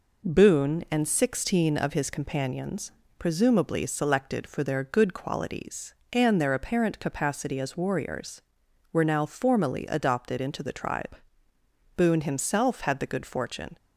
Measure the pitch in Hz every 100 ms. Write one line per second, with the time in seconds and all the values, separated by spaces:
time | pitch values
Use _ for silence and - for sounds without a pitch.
0 | _ _ 190 147 202 151 139 160 - 156
1 | 151 - 247 - - 185 160 147 143 156
2 | 135 - 143 147 131 135 139 196 - _
3 | _ _ 175 160 247 220 143 - 78 -
4 | 147 139 - 113 - - 139 135 135 -
5 | 208 - - - - - - - - _
6 | _ 247 240 196 139 131 - 233 220 -
7 | 170 - 147 - 139 135 131 - 185 185
8 | 120 76 - - _ _ _ _ _ 165
9 | 160 151 151 - 254 240 143 147 - 151
10 | 139 123 - 127 135 - 147 - - 58
11 | - - _ _ _ _ _ _ _ -
12 | 175 165 147 139 - 208 254 - - 139
13 | 135 131 - 131 123 - 76 - _